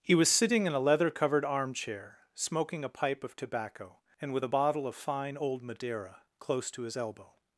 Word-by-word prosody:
He 180 Hz, -, +6 dB
was 165 Hz, -1 st, +7 dB
sitting 230 Hz, -3 st, +6 dB
in 175 Hz, -, +1 dB
a 135 Hz, -, +2 dB
leather 150 Hz, +5 st, +5 dB
covered 150 Hz, -2 st, +2 dB
armchair, 130 Hz, -7 st, -4 dB, 0.2 s
smoking 160 Hz, -1 st, -2 dB
a 130 Hz, -, -4 dB
pipe 140 Hz, 0 st, -2 dB
of -, -, -9 dB
tobacco, -, -, -8 dB, 0.2 s
and 145 Hz, -3 st, -6 dB
with 135 Hz, 0 st, 0 dB
a 130 Hz, -, -1 dB
bottle 140 Hz, +2 st, +2 dB
of 125 Hz, -, -5 dB
fine 140 Hz, -1 st, -5 dB
old 135 Hz, -3 st, -3 dB
Madeira 115 Hz, -5 st, -8 dB, 0.2 s
close 125 Hz, -, -3 dB
to 125 Hz, -, -10 dB
his 115 Hz, +2 st, -6 dB
elbow. 110 Hz, -4 st, -7 dB
140 Hz, 200 wpm, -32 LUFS, 125-150 Hz, 0.2 s, was